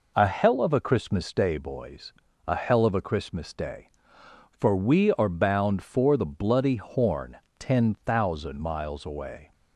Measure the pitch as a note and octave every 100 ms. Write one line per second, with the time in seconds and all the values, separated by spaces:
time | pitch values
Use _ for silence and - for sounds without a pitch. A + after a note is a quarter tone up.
0 | _ - G2+ - A3 B3+ G3+ C#3 - A#2+
1 | - G2 - - F#2+ D2+ C2+ C2 B1 -
2 | - _ _ _ - E2+ - A#2+ A2+ F#2+
3 | - G#2 - F2 D#2+ - D2+ - - _
4 | _ - - - _ _ A#2 F#2+ G2+ E3
5 | G#3 - G#2+ E2+ G2 G2+ G2+ G2 - C3
6 | C3 C#3+ E2 C#2+ G2+ C3 C3+ B2 - -
7 | A#2 D2 B1+ - _ _ - B2+ A2+ G2+
8 | - A#2 G2 D#2+ C#2+ C#2 D#2+ D#2 D2+ D2
9 | - D2 C2+ A1+ D2+ _ _